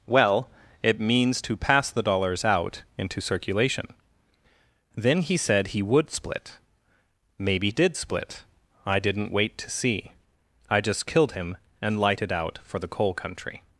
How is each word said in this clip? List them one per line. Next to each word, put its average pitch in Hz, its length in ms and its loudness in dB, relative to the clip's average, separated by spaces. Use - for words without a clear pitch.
"Well, 113 420 4
it 110 180 2
means 123 440 2
to 113 120 -2
pass 139 360 2
the 110 120 -2
dollars 95 400 0
out 95 400 0
into 95 240 -6
circulation. 98 680 -2
Then 131 260 2
he 175 160 0
said 101 300 2
he 104 140 -4
would 127 280 2
split. - 480 -10
Maybe 98 320 0
did 156 300 2
split. - 480 -6
I 98 160 0
didn't 101 320 -2
wait 104 260 0
to - 120 -14
see. - 420 -4
I 104 120 4
just 104 260 -4
killed 156 260 2
him 90 240 -8
and 107 200 -2
lighted 101 320 2
out 82 320 -4
for - 140 -8
the 87 100 -6
coal 98 260 0
country." - 480 -10